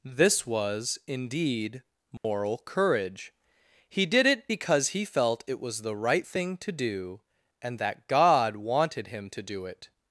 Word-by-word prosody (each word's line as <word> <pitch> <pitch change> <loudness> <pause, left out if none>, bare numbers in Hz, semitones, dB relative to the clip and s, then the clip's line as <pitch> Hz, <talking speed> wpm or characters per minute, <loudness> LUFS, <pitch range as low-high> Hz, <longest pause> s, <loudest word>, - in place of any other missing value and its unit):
This 135 +5 +4
was, 110 +1 -2
indeed, 130 -3 -4 0.3
moral 105 -1 -3
courage; 100 - -1 0.5
he 195 0 +1
did 250 +7 +6
it 275 -2 +4
because 145 -10 +2
he 195 +2 -3
felt 115 - 0
it 130 - -5
was 115 -3 -6
the 110 -1 -5
right 115 +11 +1
thing 185 0 -4
to 210 - -6
do, 100 - -5 0.4
and 120 -1 -7
that - - -4
God 110 -2 +5
wanted 130 +10 -1
him 105 -4 -11
to - - -10
do 95 -1 -9
it. 90 - -13
120 Hz, 155 wpm, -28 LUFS, 105-165 Hz, 0.5 s, did